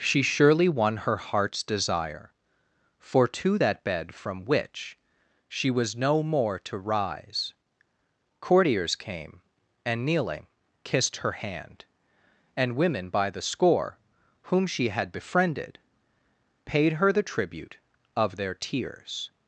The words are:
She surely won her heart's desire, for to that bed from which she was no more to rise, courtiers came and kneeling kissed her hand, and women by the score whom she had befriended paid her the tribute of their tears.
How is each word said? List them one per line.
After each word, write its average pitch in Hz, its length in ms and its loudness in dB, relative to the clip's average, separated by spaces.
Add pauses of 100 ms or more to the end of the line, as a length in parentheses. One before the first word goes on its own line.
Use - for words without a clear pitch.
She 139 200 2
surely 156 440 6
won 110 300 2
her 104 200 0
heart's - 440 -2
desire, 85 720 -4 (640)
for 127 300 4
to 196 320 0
that 117 260 0
bed 85 320 -4
from 92 300 -10
which - 520 -4 (520)
she - 200 -2
was 120 280 0
no 147 260 2
more 131 340 0
to - 200 -10
rise, 98 760 -4 (880)
courtiers 147 560 2
came 85 460 -12 (440)
and 120 200 -2
kneeling 117 420 -2 (380)
kissed - 320 0
her 107 160 -4
hand, - 500 -10 (720)
and 123 220 0
women 127 320 0
by 98 200 0
the 92 120 -8
score - 580 2 (440)
whom 185 240 0
she 123 200 -2
had 98 240 -2
befriended 147 680 -2 (840)
paid 156 300 2
her 190 180 4
the 202 100 2
tribute - 580 -6 (360)
of 104 220 0
their 95 180 -4
tears. - 760 -6 (160)